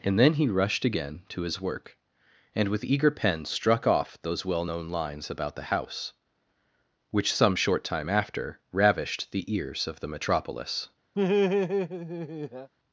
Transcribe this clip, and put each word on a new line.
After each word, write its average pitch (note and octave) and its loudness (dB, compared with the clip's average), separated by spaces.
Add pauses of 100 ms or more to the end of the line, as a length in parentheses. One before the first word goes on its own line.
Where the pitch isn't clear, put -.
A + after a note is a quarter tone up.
And G2 2
then D3 8
he D3 2
rushed G2 0
again E2 -2
to - -6
his F2 -4
work, - -8 (580)
and G2+ 2
with G#2+ 0
eager C#3+ 4
pen D#2+ 0
struck - 2
off F2 2
those E2+ -4
well F2 0
known E2 -4
lines D2+ -4
about D2 -4
the D#2 -8
house - -4 (1000)
which G#2 0
some G2+ 6
short F2+ 0
time D#2 -4
after F#2+ -2 (120)
ravished F#2+ 2
the G2+ -2
ears E2 -4
of D#2+ -8
the D2+ -6
metropolis. D2+ -2 (2000)